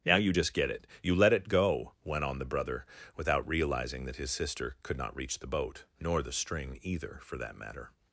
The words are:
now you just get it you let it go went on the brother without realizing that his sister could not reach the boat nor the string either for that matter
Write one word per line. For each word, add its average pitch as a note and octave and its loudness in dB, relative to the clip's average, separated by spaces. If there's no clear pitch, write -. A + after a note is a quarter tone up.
now E2+ 6
you G2 4
just E2+ 2
get C2+ 2
it - -8
you F2 4
let G#2 8
it G2 0
go F2+ 2
went D2+ -2
on C2+ -2
the C2+ -4
brother C#2 -4
without D2+ 0
realizing C2+ -2
that B1+ -6
his C#2 -6
sister - -4
could - -6
not A#1+ -4
reach C2 -6
the - -12
boat - -4
nor E2 0
the - -6
string C2+ -6
either F#2 -6
for - -10
that A1 -8
matter G#1 -12